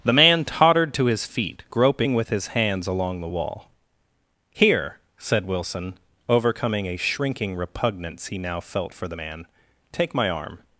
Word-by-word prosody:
The 115 - +3
man 160 +3 +9
tottered 165 +3 +5
to 130 - +2
his 115 -4 +1
feet, - - -5
groping 130 +1 +2
with 115 0 -1
his 105 -5 -2
hands 100 -6 0
along 90 -1 -3
the 85 - -8
wall. 85 0 -7 0.8
"Here," - - +3 0.2
said 105 -5 -1
Wilson, 90 0 -6 0.3
overcoming 120 -3 +1
a 90 0 -5
shrinking 115 -2 -2
repugnance 90 -1 -5
he 100 - -7
now 90 -1 -5
felt - - -6
for 90 - -8
the 85 - -10
man, 80 +1 -10 0.4
"take - - -2
my - - +1
arm." - - -7
100 Hz, 160 wpm, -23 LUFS, 90-120 Hz, 0.8 s, man